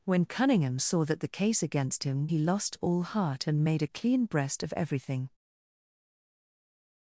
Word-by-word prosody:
When 180 Hz, -3 st, +2 dB
Cunningham 175 Hz, -, +2 dB
saw 160 Hz, +3 st, +3 dB
that 155 Hz, 0 st, -2 dB
the 150 Hz, -, -4 dB
case 210 Hz, +8 st, +1 dB
against 145 Hz, -5 st, -1 dB
him 140 Hz, +1 st, -1 dB
he 165 Hz, 0 st, -1 dB
lost 180 Hz, +7 st, 0 dB
all 175 Hz, +1 st, 0 dB
heart 175 Hz, -6 st, -2 dB
and 150 Hz, 0 st, +2 dB
made 155 Hz, 0 st, +1 dB
a 150 Hz, -, 0 dB
clean 240 Hz, -, +1 dB
breast 150 Hz, -7 st, -1 dB
of -, -, -6 dB
everything. 135 Hz, -4 st, -4 dB
160 Hz, 160 wpm, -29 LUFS, 145-185 Hz, -, saw